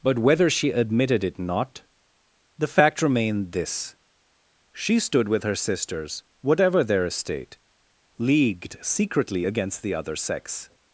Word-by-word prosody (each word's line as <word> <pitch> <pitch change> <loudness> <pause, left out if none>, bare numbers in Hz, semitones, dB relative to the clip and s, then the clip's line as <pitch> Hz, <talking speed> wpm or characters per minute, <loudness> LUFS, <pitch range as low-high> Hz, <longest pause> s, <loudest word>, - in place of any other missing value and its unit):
But 130 -2 +2
whether 155 +9 +5
she 145 -1 +2
admitted 120 0 +2
it 95 - -3
not, 90 -1 -4 0.7
the 155 - -1
fact 150 +2 +5
remained 110 - +1
this - - -4 0.8
she 225 +3 +1
stood 120 - +2
with 110 0 0
her 105 -2 -1
sisters, 80 -4 -4 0.2
whatever 185 +6 +4
their 100 -6 +1
estate, 85 - -6 0.6
leagued 120 -7 +1
secretly 135 - 0
against 95 -1 -3
the - - -3
other - - -5
sex. - - -5
115 Hz, 130 wpm, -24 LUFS, 100-150 Hz, 0.8 s, whether